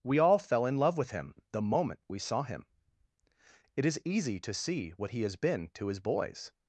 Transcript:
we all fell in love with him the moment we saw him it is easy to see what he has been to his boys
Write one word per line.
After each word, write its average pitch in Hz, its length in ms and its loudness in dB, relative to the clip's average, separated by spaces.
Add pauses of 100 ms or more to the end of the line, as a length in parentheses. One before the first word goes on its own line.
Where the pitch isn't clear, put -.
we 135 140 2
all 175 220 8
fell 120 260 2
in 135 140 0
love 165 180 4
with 139 140 -2
him 71 240 -8 (160)
the 107 100 -2
moment 110 460 0
we 95 100 -8
saw 113 240 -2
him 78 240 -8 (1120)
it 139 80 0
is 156 180 0
easy 160 360 -2
to 104 140 -6
see 120 420 -4
what 101 140 -6
he 117 140 -2
has 101 120 -2
been 120 380 0
to 101 140 -4
his 98 120 -4
boys - 520 -4 (160)